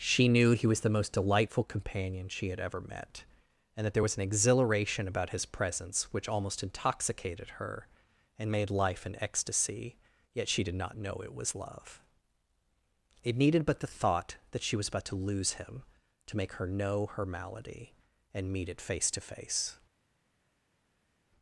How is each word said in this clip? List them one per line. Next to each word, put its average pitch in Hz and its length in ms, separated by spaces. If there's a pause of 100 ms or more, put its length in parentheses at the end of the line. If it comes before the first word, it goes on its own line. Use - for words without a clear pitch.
She - 240
knew 120 260
he 113 120
was 110 140
the 107 180
most 104 160
delightful 101 500
companion 95 640
she 98 220
had 90 100
ever 92 220
met, - 420 (540)
and 110 80
that 104 80
there 110 80
was 107 160
an 98 80
exhilaration 107 800
about 92 260
his 90 120
presence - 600
which - 220
almost 101 380
intoxicated - 960
her 104 280 (520)
and 110 120
made 104 200
life 98 360
an 98 140
ecstasy, - 760 (340)
yet 120 160
she - 160
did 90 100
not 90 240
know 101 240
it - 140
was 120 220
love. - 440 (1200)
It 117 120
needed 151 300
but - 140
the - 80
thought - 480 (160)
that - 100
she - 140
was 104 100
about - 200
to 98 100
lose 95 380
him - 280 (440)
to - 100
make 95 160
her 92 160
know 101 460
her 101 120
malady, 92 680 (360)
and 95 200
meet 92 160
it - 120
face - 300
to - 100
face. - 600 (1600)